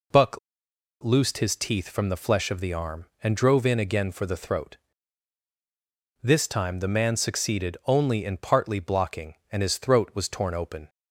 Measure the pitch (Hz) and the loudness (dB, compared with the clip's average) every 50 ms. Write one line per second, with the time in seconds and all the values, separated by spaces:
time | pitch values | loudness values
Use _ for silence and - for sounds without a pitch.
0 | _ _ - 139 131 - - - _ _ _ _ _ _ _ _ _ _ _ _ | _ _ 6 6 6 6 -2 -16 _ _ _ _ _ _ _ _ _ _ _ _
1 | - 117 123 139 131 - - - 117 101 - _ - - 117 95 87 - - - | 0 2 4 4 4 2 0 -2 -2 -2 -2 _ -4 -4 -2 -4 -4 -4 -4 -2
2 | 104 95 92 - - - 110 95 - - 101 90 95 92 85 82 85 80 78 82 | -2 -2 -2 -4 0 2 2 2 2 -4 -4 -4 -4 -4 -4 -4 -6 -6 -8 -12
3 | 87 _ _ _ - 110 107 - 127 127 139 135 117 127 123 117 104 92 104 104 | -14 _ _ _ -2 -2 0 4 4 4 4 4 4 2 0 0 0 0 0 0
4 | 98 95 90 - 104 92 92 - - - 101 82 73 - - _ _ _ _ _ | 0 -2 -4 -6 -4 -4 -4 -6 -2 -4 -4 -4 -4 -8 -18 _ _ _ _ _
5 | _ _ _ _ _ _ _ _ _ _ _ _ _ _ _ _ _ _ _ _ | _ _ _ _ _ _ _ _ _ _ _ _ _ _ _ _ _ _ _ _
6 | _ _ _ _ - 117 151 156 - - - 113 92 90 92 90 95 95 101 107 | _ _ _ _ 2 2 4 4 2 -2 -4 -4 -2 -2 -4 -4 -2 0 0 0
7 | 113 117 117 110 - - - - - - 110 98 90 90 87 - _ - 131 143 | 0 0 0 -2 -2 -4 -4 -4 -2 -2 -2 -2 -2 -4 -6 -4 _ 2 2 2
8 | 147 135 117 107 95 101 95 - - - 139 131 - 110 107 101 87 - 98 95 | 2 2 0 -2 -2 -4 -6 -6 2 2 2 2 4 0 -4 -4 -2 0 0 0
9 | 92 - - 87 78 78 - _ _ _ - 101 98 90 - - - 131 131 120 | 0 -2 -4 -12 -12 -12 -16 _ _ _ -2 -2 0 0 -2 -4 2 4 4 4
10 | 98 - _ 101 92 - - - 104 92 87 85 85 _ - 78 78 - _ _ | 4 2 _ -6 -6 -6 -4 -4 -2 -2 -2 -4 -6 _ -10 -14 -14 -16 _ _
11 | _ _ | _ _